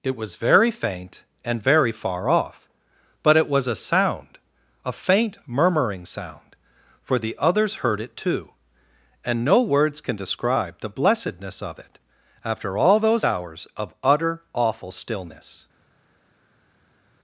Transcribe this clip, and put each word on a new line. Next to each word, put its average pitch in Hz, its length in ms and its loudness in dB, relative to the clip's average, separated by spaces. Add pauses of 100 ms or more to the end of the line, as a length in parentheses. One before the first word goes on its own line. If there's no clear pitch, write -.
It 131 120 -2
was 110 200 -8
very 185 360 4
faint 92 540 -8 (200)
and 117 160 -2
very 131 300 4
far 95 360 -4
off, 135 400 -2 (540)
but 156 160 6
it 156 100 4
was 139 200 0
a 117 80 0
sound, 156 640 -2 (460)
a 127 80 -4
faint, 208 520 0
murmuring 123 600 0
sound, 82 520 -12 (460)
for 127 160 0
the 110 220 -4
others 180 420 0
heard 107 180 0
it - 160 -10
too, 127 380 -4 (720)
and 120 180 -2
no 180 160 6
words 151 400 2
can 120 160 -4
describe 98 680 -4
the 104 140 -8
blessedness 104 680 -2
of 82 160 -10
it - 180 -20 (460)
after 104 340 -4
all 180 220 6
those 220 260 2
hours 90 540 -4
of 104 260 -8
utter, 160 400 2 (100)
awful 110 380 -2
stillness. - 720 -8 (1600)